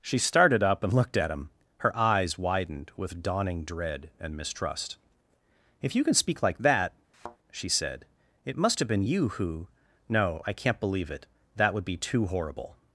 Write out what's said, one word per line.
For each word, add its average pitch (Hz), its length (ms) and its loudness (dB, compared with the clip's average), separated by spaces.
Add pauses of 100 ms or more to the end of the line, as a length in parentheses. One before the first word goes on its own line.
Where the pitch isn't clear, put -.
She - 160 0
started 139 460 6
up 98 200 2
and 95 80 0
looked 123 260 2
at 80 140 0
him, 73 180 -8 (280)
her - 180 0
eyes 104 420 2
widened 90 600 -2
with 87 260 -8
dawning 92 400 -2
dread 80 460 -6 (100)
and 78 160 -8
mistrust. - 640 -6 (840)
"If 139 140 -4
you 262 80 4
can 311 100 4
speak - 300 0
like 98 160 0
that," 110 360 2 (580)
she - 160 -8
said, 69 380 -4 (380)
"it - 120 -6
must 117 240 0
have 127 80 0
been 101 160 2
you 143 260 2
who 85 400 -4 (400)
no, 95 360 0
I 104 80 -4
can't - 260 -2
believe 95 320 -2
it 73 160 -12 (280)
that 104 180 2
would 98 120 -4
be 92 120 -4
too 110 300 0
horrible!" 82 480 -6 (200)